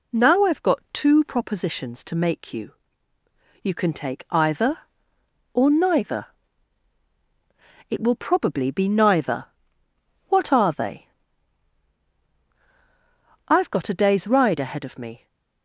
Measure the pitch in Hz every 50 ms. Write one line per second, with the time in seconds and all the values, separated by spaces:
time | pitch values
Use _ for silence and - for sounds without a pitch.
0 | _ _ - 226 233 269 339 392 403 370 302 - - 190 165 - _ _ - -
1 | - 285 294 302 302 - - 247 233 - 220 180 - 160 - - - 120 117 -
2 | - - 170 165 175 170 - _ - - - 113 104 - _ _ _ _ _ _
3 | _ _ _ _ _ _ _ _ _ _ _ _ _ 202 170 - - 170 147 -
4 | - 135 127 - - _ - 165 156 156 156 - 220 262 320 - _ _ _ _
5 | _ _ _ _ _ _ _ _ _ _ _ 247 262 294 294 311 359 381 349 254
6 | 202 - 131 107 - _ _ _ _ _ _ _ _ _ _ _ _ _ _ _
7 | _ _ _ _ _ _ _ _ _ _ _ _ _ _ _ - - _ 226 -
8 | 214 233 247 _ - - 349 - - 170 - 143 127 131 - - 190 196 208 214
9 | 214 208 190 165 135 - 120 123 - _ _ _ _ _ _ _ _ _ _ _
10 | _ _ _ _ _ _ 381 381 - - 285 247 208 175 147 - 117 101 - -
11 | _ _ _ _ _ _ _ _ _ _ _ _ _ _ _ _ _ _ _ _
12 | _ _ _ _ _ _ _ _ _ _ _ _ _ _ _ _ _ _ _ _
13 | _ _ _ _ _ _ _ _ _ _ 294 359 370 - - 185 - - 190 -
14 | 208 202 202 190 - 202 247 269 262 220 170 - 135 - - 147 139 131 - -
15 | 120 117 113 - _ _ _ _ _ _ _ _